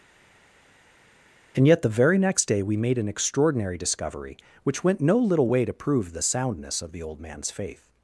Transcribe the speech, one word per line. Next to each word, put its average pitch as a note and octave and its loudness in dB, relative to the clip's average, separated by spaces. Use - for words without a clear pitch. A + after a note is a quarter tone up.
And C3 6
yet E3 6
the A2 0
very D#3+ 6
next F#3+ 2
day G2+ 2
we G#2 -2
made A#2+ 0
an G#2+ -2
extraordinary A2 0
discovery, D2+ -6
which - -4
went F#3 0
no E3+ 4
little F3 2
way B2 2
to G2+ -4
prove A#2+ -2
the E2 -8
soundness G#2+ -4
of E2 -12
the E2+ -12
old D#2 -12
man's D2+ -12
faith. F2 -10